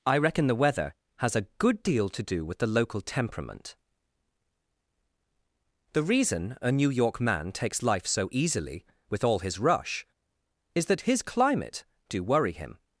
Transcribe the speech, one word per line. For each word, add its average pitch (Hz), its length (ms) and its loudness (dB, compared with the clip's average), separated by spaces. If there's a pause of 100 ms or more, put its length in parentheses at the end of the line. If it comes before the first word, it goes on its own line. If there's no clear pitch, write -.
I 135 120 4
reckon 151 300 2
the 123 80 2
weather 120 400 0 (220)
has 120 180 -2
a 107 100 2 (140)
good 220 240 2
deal 113 260 2
to - 140 -6
do 87 200 -2
with 82 140 -6
the 120 100 0
local 110 340 0
temperament. 69 760 -8 (2250)
The 156 80 2
reason 151 600 0
a 120 100 0
New 139 180 4
York 120 320 2
man 95 300 0
takes - 320 -4
life 107 240 2
so 98 240 0
easily 110 540 -2 (240)
with 104 140 -2
all 117 160 4
his 92 200 -4
rush - 480 0 (680)
is 170 140 0
that 196 140 2
his 247 200 2
climate 240 600 -2 (260)
do 92 140 -2
worry 120 300 2
him. 62 240 -12 (240)